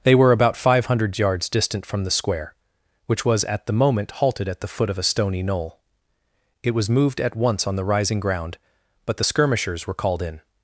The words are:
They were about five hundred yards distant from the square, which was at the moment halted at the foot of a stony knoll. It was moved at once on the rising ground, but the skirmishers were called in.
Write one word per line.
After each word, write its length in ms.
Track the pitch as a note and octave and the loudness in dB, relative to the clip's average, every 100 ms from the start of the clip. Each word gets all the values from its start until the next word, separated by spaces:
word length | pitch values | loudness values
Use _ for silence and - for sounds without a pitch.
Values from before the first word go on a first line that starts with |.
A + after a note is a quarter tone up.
They 120 | C3 | 6
were 160 | B2+ C3 | 6 6
about 260 | A#2 A#2+ - | 6 4 4
five 300 | B2+ B2+ - | 2 2 2
hundred 320 | B2 G#2+ F#2+ | -2 -2 0
yards 300 | G2+ F#2 - | 0 0 -2
distant 360 | A2+ - G2+ | -2 -2 -6
from 180 | - G#2 | -6 -6
the 80 | F#2 | -2
square, 440 | - - E2+ D2+ _ _ _ _ _ | -2 -2 -4 -6 _ _ _ _ _
which 200 | - A2+ | -4 -2
was 180 | A#2+ A2+ | 2 0
at 220 | - G#2 | 0 -4
the 80 | - | -2
moment 380 | A2 C#3 A2 G#2 | 2 2 2 -4
halted 360 | - C3+ - F#2+ | -2 -2 0 -6
at 140 | F2+ | -6
the 60 | G2 | -10
foot 220 | - G#2+ | -2 -2
of 80 | F#2+ | 0
a 60 | |
stony 400 | - - G2+ F#2 | -2 0 -2 -2
knoll. 360 | F#2 F#2+ E2 _ _ _ _ _ _ _ _ _ | -2 -4 -6 _ _ _ _ _ _ _ _ _
It 80 | B2 | -2
was 180 | A2+ G#2 | 0 2
moved 300 | B2 C#3+ - | 2 2 0
at 160 | B2 | -4
once 320 | A2+ A#2+ G2+ - | 0 0 0 -2
on 80 | |
the 80 | F#2+ | -2
rising 360 | F#2+ G#2 G2+ G#2+ | 0 0 2 0
ground, 380 | G2 F2+ E2 E2 _ _ _ _ | -2 -2 -6 -12 _ _ _ _
but 120 | - A2 | -8 -4
the 80 | |
skirmishers 640 | - - D3 A#2 - E2+ - | -2 2 2 0 -2 -6 -8
were 60 | |
called 280 | F2 G2+ F2 | -4 -2 -2
in. 200 | F2 D#2 _ _ | -6 -8 _ _